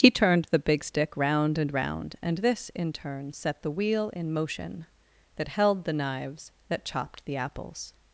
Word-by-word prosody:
He 260 - +14
turned 180 -8 +5
the 165 - +4
big 150 -1 +2
stick 150 0 -1
round 150 +2 +3
and 145 -2 0
round, 80 - -2
and 170 0 -1
this 240 +2 +1
in 165 -3 -3
turn 140 -1 -8
set 145 -1 -4
the 155 - -1
wheel 215 +6 +1
in 165 -3 -4
motion 160 +1 -4 0.5
that 155 -2 -4
held 205 0 +4
the 160 - -1
knives 140 0 -4 0.2
that - - -2
chopped - - -5
the - - -4
apples. - - -7
155 Hz, 185 wpm, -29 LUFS, 145-175 Hz, 0.5 s, He